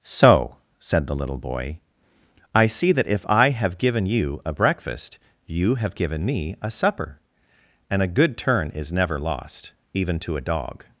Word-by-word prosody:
"So," - - +6 0.2
said - - 0
the 70 - -4
little 70 -1 -5
boy, 65 +4 -7 0.8
"I 110 +1 +7
see 110 +12 +2
that - - +2
if 105 -2 -1
I 125 +6 +6
have 100 -8 -2
given 115 -1 +1
you 75 -9 -1
a - - -4
breakfast - - -1 0.3
you 90 +9 0
have 105 -6 -4
given 80 -5 -3
me 75 - -3
a 105 - -5
supper, - - -2 0.7
and 100 0 +1
a 95 - +2
good 120 - +2
turn 110 - 0
is 75 +1 -8
never 90 -4 0
lost, 80 +3 -7 0.2
even 90 -3 -2
to 85 -2 -5
a - - -6
dog." - - -5
90 Hz, 175 wpm, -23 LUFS, 75-110 Hz, 0.8 s, I